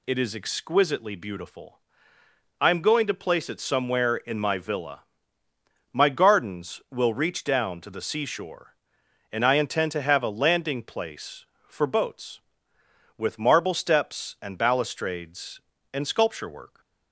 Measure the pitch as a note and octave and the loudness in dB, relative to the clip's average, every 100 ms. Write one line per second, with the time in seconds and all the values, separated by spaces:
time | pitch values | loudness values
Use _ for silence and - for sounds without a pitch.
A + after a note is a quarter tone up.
0 | - B2+ A#2 G#2+ - - - F3 E3+ D3 | -2 -2 -2 -4 -8 -8 0 2 2 0
1 | A2 G2 G2+ G2 F2 E2+ D#2+ _ _ _ | -6 -10 -10 -10 -10 -14 -18 _ _ _
2 | _ _ _ _ _ _ D3+ F3 F3+ A3+ | _ _ _ _ _ _ 2 4 4 4
3 | G#3 F#3 - F3 - G#2 - C3 B2 B2 | 2 -2 0 0 -2 -8 -2 0 2 2
4 | B2 A#2 - A2 G#2 G2 F#2+ G2+ D#2+ D2 | 2 0 -4 -2 0 0 -2 -4 -6 -12
5 | _ _ _ _ _ _ _ _ _ B2 | _ _ _ _ _ _ _ _ _ 2
6 | D3 C3+ F#3+ G3+ A2+ F2+ E2+ - _ B2 | 2 6 6 6 0 -8 -12 -16 _ 0
7 | A#2+ A2 E3 F3 - C3+ G#2 E2+ G2 F#2 | 0 2 -4 -4 -2 0 0 -6 -10 -10
8 | - D#3 C#3 - E2+ D2+ - _ _ _ | -8 -6 -6 -8 -10 -12 -20 _ _ _
9 | _ _ _ A2 B2 C#3+ D3 D#3+ D#3+ D#3 | _ _ _ 2 4 4 2 0 0 -2
10 | C3+ C#3+ A#2+ G#2 D3 F3 D#3 B2+ - G#2 | 2 2 2 2 2 2 -2 -6 -6 -8
11 | E2+ D2 - - _ _ _ - C#3 A3 | -8 -10 -16 -16 _ _ _ -2 2 2
12 | F#3+ - - - _ _ _ _ _ _ | 0 -6 -18 -18 _ _ _ _ _ _
13 | _ - A2 - A2+ D#3 E3+ F3 - D3+ | _ -4 -4 0 4 4 4 -4 2 2
14 | - - - - G#2 F2+ A#2+ B2+ A#2 - | 2 -10 -12 -10 -12 0 2 2 -2 -4
15 | B2+ F2+ E2+ E2+ - - _ _ _ C#3 | -6 -6 -10 -14 -16 -16 _ _ _ -8
16 | C#3+ - A3+ - F2+ D2 - _ _ _ | -4 0 0 0 -12 -12 -18 _ _ _
17 | _ | _